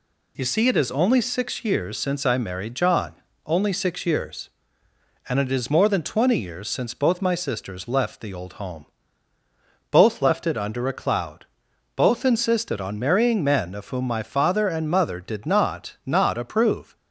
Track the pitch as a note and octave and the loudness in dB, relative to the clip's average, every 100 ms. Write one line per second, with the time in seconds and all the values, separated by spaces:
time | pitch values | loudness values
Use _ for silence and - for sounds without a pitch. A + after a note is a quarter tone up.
0 | _ _ _ - B2+ G#3+ A#3+ G3 C3 C3+ | _ _ _ -6 -4 0 2 2 0 0
1 | F#3+ B3+ - - B3 - A3 C#3 F2+ - | 2 2 2 -4 -4 -6 -2 -2 -2 -6
2 | C#3 C#3 C3 B2+ G2 F2+ G#2+ A#2+ F3+ D#3+ | -4 -2 0 0 -2 -4 -6 0 2 2
3 | E2 - _ _ - E3+ G#3 - F3+ - | -2 -10 _ _ -2 0 0 -2 -4 -2
4 | E3+ C#3 D#2+ - - _ _ _ _ _ | -2 0 -2 -12 -18 _ _ _ _ _
5 | _ _ - C3 C3 C3 A#2 D3+ G3+ F#3+ | _ _ -2 0 0 -2 2 4 4 2
6 | - G#3+ B3+ G3 F2+ E2 G#2+ - A#2+ - | -2 0 2 2 -2 -8 -8 -6 -6 0
7 | D3 F3+ F#3 F3 - A2+ - F#2 - C3 | 2 2 0 -2 -2 -6 -6 -10 -2 0
8 | A2+ - G#2+ F#2 F2+ - G2 E2 D2+ _ | 0 -6 -8 -8 -8 -8 -8 -8 -14 _
9 | _ _ _ _ _ _ _ _ _ D3+ | _ _ _ _ _ _ _ _ _ 6
10 | G#3+ - C3+ D3 - B2 G#2 A#2 B2+ C3 | 6 4 0 2 -2 -2 -2 -2 -4 -2
11 | - G2+ E2 D2+ - _ _ _ _ - | 0 0 -2 -10 -20 _ _ _ _ 2
12 | E3 A#3+ C4 A#3 - A#3 - G2+ F#2+ G#2 | 2 4 2 0 0 -2 -2 -4 -4 -2
13 | B2+ F#3+ A#3+ A3+ C#3+ C#3 F2 G2+ - B2+ | 0 2 2 2 2 2 0 -8 -6 -4
14 | B2+ A2+ G#2+ C#3 D#3 F#3+ G#3 D#3+ D#3 F3+ | -2 -2 -2 0 0 2 -2 -2 0 0
15 | C3 F2+ - G#2+ C#3 G3+ A#2+ E2+ - - | 0 -4 -6 -6 0 2 2 -2 -14 -12
16 | - E3 D3 F#2 A#2 G#3+ A#3 F#2 - _ | -2 0 2 -2 -2 0 2 0 -8 _
17 | _ | _